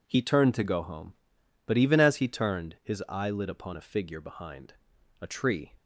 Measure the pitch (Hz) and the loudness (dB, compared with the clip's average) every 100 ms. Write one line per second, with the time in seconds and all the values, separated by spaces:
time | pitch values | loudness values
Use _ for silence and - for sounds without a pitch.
0 | _ 127 123 143 135 113 101 87 82 80 | _ 0 4 6 6 4 -2 -2 -4 -12
1 | 85 _ _ _ _ _ - 113 135 156 | -14 _ _ _ _ _ 0 2 4 6
2 | 151 - 127 - 110 92 82 - - 101 | 6 4 -4 -2 -2 -2 -8 -12 -8 -8
3 | - 95 104 104 95 - 95 80 - 107 | -6 -6 -4 -4 -6 -8 -12 -12 -6 -6
4 | 87 78 78 - 82 69 65 _ _ _ | -6 -12 -14 -14 -14 -14 -18 _ _ _
5 | _ _ 85 - 131 90 - _ | _ _ -14 -4 -4 -4 -8 _